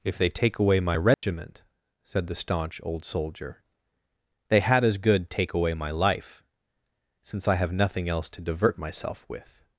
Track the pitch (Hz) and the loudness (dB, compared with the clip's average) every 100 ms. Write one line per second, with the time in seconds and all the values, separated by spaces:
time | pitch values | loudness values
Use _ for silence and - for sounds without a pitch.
0 | 98 - 87 - 120 - 101 95 90 82 | -4 0 -2 2 -2 2 4 4 2 2
1 | 95 135 104 82 - - _ _ _ _ | 2 2 0 -6 -10 -18 _ _ _ _
2 | _ 101 87 87 - 87 80 - 85 82 | _ -4 -4 -8 -2 -2 -2 -8 -6 -6
3 | - 90 78 90 71 - _ _ _ _ | -4 -4 -4 -8 -12 -12 _ _ _ _
4 | _ _ _ _ _ 107 101 127 120 101 | _ _ _ _ _ 2 4 4 4 2
5 | 107 98 87 - 90 - 85 80 76 78 | 4 4 2 -4 -2 0 0 -2 -4 0
6 | 98 98 - - _ _ _ _ _ _ | 2 0 -8 -20 _ _ _ _ _ _
7 | _ _ - 104 101 90 90 92 101 95 | _ _ -10 -4 0 2 0 0 0 0
8 | 87 82 - - 85 82 113 80 76 - | -2 -2 -4 -8 -6 0 0 0 -10 -8
9 | - - _ - - _ _ | -10 -10 _ -14 -14 _ _